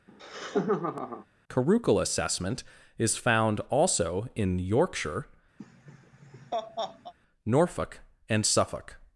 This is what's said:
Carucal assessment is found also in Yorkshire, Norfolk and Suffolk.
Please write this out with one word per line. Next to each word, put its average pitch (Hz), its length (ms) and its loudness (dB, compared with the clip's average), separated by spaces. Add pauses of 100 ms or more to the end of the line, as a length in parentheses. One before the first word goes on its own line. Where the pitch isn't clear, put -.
(1500)
Carucal 127 540 4
assessment 90 640 -2 (340)
is 113 180 2
found 110 440 2 (100)
also 120 640 0
in 92 240 0
Yorkshire, 101 720 -2 (2250)
Norfolk 135 540 0 (300)
and 107 160 2
Suffolk. - 520 0 (180)